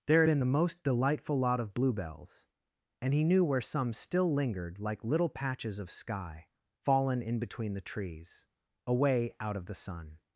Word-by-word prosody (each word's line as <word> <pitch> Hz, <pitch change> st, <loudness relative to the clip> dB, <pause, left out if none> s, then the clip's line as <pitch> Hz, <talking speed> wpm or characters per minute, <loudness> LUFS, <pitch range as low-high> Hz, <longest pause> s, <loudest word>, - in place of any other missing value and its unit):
There 160 Hz, +2 st, +8 dB
been 155 Hz, -3 st, +5 dB
the 130 Hz, -, +2 dB
most 165 Hz, +6 st, +1 dB
delightful 140 Hz, +2 st, +1 dB
lot 125 Hz, -1 st, +2 dB
of 105 Hz, -4 st, -6 dB
bluebells, 105 Hz, -, -3 dB, 0.5 s
and 130 Hz, +2 st, 0 dB
he 150 Hz, +1 st, +4 dB
knew 180 Hz, +3 st, +6 dB
where 135 Hz, -5 st, +1 dB
some 120 Hz, +1 st, -1 dB
still 180 Hz, +7 st, +1 dB
lingered 100 Hz, -10 st, -2 dB
like 105 Hz, 0 st, -5 dB
little 160 Hz, +7 st, +2 dB
patches 130 Hz, -7 st, -4 dB
of 95 Hz, -4 st, -7 dB
sky 85 Hz, -6 st, -5 dB, 0.3 s
fallen 135 Hz, -2 st, +3 dB
in 115 Hz, 0 st, -2 dB
between 115 Hz, -2 st, -5 dB
the 100 Hz, -, -6 dB
trees, 85 Hz, -5 st, -8 dB, 0.4 s
away 125 Hz, -1 st, +2 dB
out 105 Hz, -1 st, -3 dB
of 90 Hz, -, -8 dB
the 105 Hz, -, -8 dB
sun. 80 Hz, -5 st, -7 dB
125 Hz, 175 wpm, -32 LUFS, 100-140 Hz, 0.5 s, There